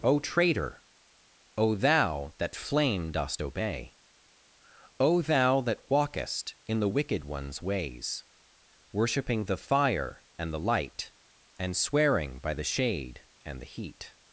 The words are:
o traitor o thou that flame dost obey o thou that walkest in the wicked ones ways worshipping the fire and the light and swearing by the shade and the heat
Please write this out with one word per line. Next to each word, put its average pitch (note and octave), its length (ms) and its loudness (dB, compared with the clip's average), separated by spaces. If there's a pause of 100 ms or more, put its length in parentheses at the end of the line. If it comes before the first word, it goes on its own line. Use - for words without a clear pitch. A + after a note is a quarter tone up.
o D3 160 6
traitor D3 680 0 (720)
o A2 180 4
thou G2 640 2
that - 180 -2
flame A2 560 0
dost D#2 320 -2
obey D#2 560 -4 (1040)
o E3 220 4
thou C3+ 400 4
that A#2+ 260 -4
walkest - 680 0 (120)
in A2 140 0
the G#2 80 4
wicked G2+ 380 0
ones C#2 380 -6
ways E2 640 -4 (680)
worshipping A2+ 520 0
the F#2+ 120 0
fire A2+ 720 0 (120)
and E2 140 -4
the D#2 80 -4
light F#2 520 -2 (460)
and F#2 180 -4
swearing F#2+ 640 0
by D2+ 140 -2
the D2 100 -4
shade D#2+ 580 -2 (220)
and C#2 160 -10
the B1 60 -12
heat - 480 -12 (180)